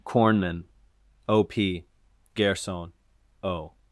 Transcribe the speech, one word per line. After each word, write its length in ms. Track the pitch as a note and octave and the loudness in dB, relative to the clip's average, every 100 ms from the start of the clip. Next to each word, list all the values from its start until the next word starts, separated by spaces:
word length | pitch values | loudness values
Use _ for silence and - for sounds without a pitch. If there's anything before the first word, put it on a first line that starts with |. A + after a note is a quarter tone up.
CORNMAN, 600 | - B2 A2+ G#2+ F2+ E2+ - _ _ _ _ _ - | 0 2 4 4 0 -6 -12 _ _ _ _ _ 0
O. 160 | G#2+ | 2
P, 440 | G2+ - G2 F2 - _ _ _ _ | 2 0 -2 -4 -12 _ _ _ _
GERSON, 580 | - G2+ F#2+ - F2+ E2+ _ _ _ _ _ | 0 0 0 -6 -10 -12 _ _ _ _ _
O. 320 | F#2+ F2 D#2 _ _ | -6 -6 -10 _ _